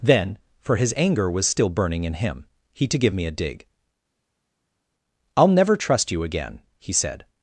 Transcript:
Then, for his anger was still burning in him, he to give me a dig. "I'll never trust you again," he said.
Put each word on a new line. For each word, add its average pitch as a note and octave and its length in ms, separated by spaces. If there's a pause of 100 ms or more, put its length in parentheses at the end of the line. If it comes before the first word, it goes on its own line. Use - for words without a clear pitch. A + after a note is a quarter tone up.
Then, G#2 380 (200)
for A#2+ 180
his A#2+ 200
anger C#3+ 320
was F#2 180
still G#2+ 220
burning E2+ 360
in E2 100
him, D#2 300 (280)
he C#3 140
to D3 100
give A#2 160
me F#2 140
a D#2+ 120
dig. D#2 280 (1700)
"I'll D#3 100
never F#3+ 300
trust - 340
you E2+ 120
again," E2 380 (180)
he - 140
said. - 320 (180)